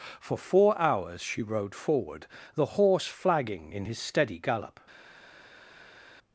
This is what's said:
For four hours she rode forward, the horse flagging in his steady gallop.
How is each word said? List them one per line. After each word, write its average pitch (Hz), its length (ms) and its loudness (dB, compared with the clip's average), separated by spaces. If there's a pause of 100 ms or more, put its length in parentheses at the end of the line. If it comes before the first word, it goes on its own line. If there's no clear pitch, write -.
(180)
For - 180 -4
four 202 400 4
hours 98 440 0
she - 200 -6
rode 104 340 -4
forward, 87 520 -2 (280)
the 143 220 0
horse 196 300 4
flagging 107 680 -2
in 98 140 -4
his 110 160 -6
steady 113 400 0
gallop. - 420 -4 (1500)